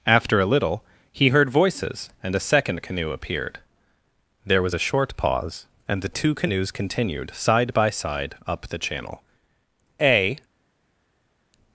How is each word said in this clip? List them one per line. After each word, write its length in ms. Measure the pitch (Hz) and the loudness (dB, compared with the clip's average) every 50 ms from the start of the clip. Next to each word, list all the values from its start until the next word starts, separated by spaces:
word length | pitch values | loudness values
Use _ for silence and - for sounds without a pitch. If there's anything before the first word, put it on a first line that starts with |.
| _ | _
After 340 | 113 113 117 - - 117 101 | 6 4 4 6 4 2 2
a 60 | 95 | 4
little 380 | 95 127 143 - 80 87 110 _ _ _ _ _ _ | 4 2 0 0 0 -2 -4 _ _ _ _ _ _
he 180 | _ - 139 131 | _ 2 2 4
heard 200 | 123 147 143 135 | 6 4 2 4
voices, 600 | 117 147 180 190 - - - - - - - - _ _ - | 4 2 2 2 0 -4 -8 -8 -8 -10 -14 -16 _ _ -6
and 100 | 95 92 | -2 -2
a 60 | 95 | -2
second 420 | - - - 143 - - 92 - | 0 2 2 2 2 0 -6 -6
canoe 300 | - - 92 90 82 78 | -8 -8 -6 -4 -4 -4
appeared. 480 | 71 - - - 90 73 62 - - - _ _ _ _ _ _ _ _ _ _ _ _ _ _ _ _ _ | -6 -8 -8 -6 -6 -6 -6 -8 -10 -14 _ _ _ _ _ _ _ _ _ _ _ _ _ _ _ _ _
There 160 | 95 95 95 | 2 2 4
was 140 | 92 92 | 4 2
a 60 | 87 82 | 0 -2
short 380 | - - - 135 135 - - | -2 -2 0 -2 -2 -2 -4
pause, 500 | - - 73 65 62 - 85 - - - _ _ _ _ - | -2 0 0 0 0 -4 -6 -10 -12 -20 _ _ _ _ -4
and 140 | 101 95 | -4 -2
the 120 | 92 92 - | -4 -6 -4
two 200 | - - 156 147 | -2 0 0 0
canoes 360 | - - 123 101 95 95 - | 0 -2 -2 0 -2 -2 -4
continued 640 | - - 104 92 - - 120 98 76 67 65 - | -4 -6 -6 -4 -2 -2 -2 -2 -4 -6 -8 -10
side 400 | - - - - 113 117 123 120 | -12 -2 2 2 4 4 2 2
by 160 | - 113 107 110 | 2 2 0 2
side 460 | - - - 78 71 71 71 69 - - - | -2 -4 -6 -6 -4 -4 -6 -8 -10 -10 -6
up 220 | - 85 - - - | -6 -6 -6 -6 -10
the 100 | - 82 | -8 -8
channel. 440 | - - 78 67 60 - - - _ _ _ _ _ _ _ _ _ _ _ _ _ _ _ - | -6 -6 -6 -8 -8 -10 -14 -14 _ _ _ _ _ _ _ _ _ _ _ _ _ _ _ 2
A 400 | 151 139 123 104 95 98 135 - _ _ _ _ _ _ _ _ _ _ _ _ _ _ _ _ _ _ _ _ _ _ _ _ _ _ | 4 4 6 4 4 0 -2 -6 _ _ _ _ _ _ _ _ _ _ _ _ _ _ _ _ _ _ _ _ _ _ _ _ _ _